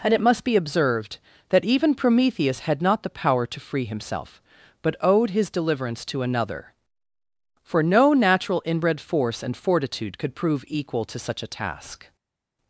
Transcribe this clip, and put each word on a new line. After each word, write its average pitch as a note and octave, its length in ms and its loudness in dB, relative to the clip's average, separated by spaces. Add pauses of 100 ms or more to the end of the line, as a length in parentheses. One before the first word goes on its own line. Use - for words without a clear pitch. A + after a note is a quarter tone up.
And A3 100 4
it A3 80 2
must A#3 220 4
be A#3+ 120 0
observed, C#3+ 640 0 (300)
that F3+ 160 2
even C4+ 300 2
Prometheus A#3 640 2
had D3 200 -2
not F#3+ 220 0
the F#3 60 -6
power B2+ 360 0
to - 140 -12
free C3+ 260 -4
himself, G#2 560 -8 (400)
but D#3+ 200 -2
owed G3+ 300 2
his G3 180 -2
deliverance C3+ 560 -4
to C#3 160 -6
another; A#2+ 520 -4 (880)
for E3 220 0
no A#3 300 6
natural F#3 520 2
inbred E3 340 0
force B2+ 440 -2
and A#2+ 120 -4
fortitude C#3 600 -2
could C#3 180 -6
prove D3+ 320 -2
equal C3+ 380 -4
to A#2 160 -10
such - 220 -6
a A2 60 -10
task. - 600 -10 (600)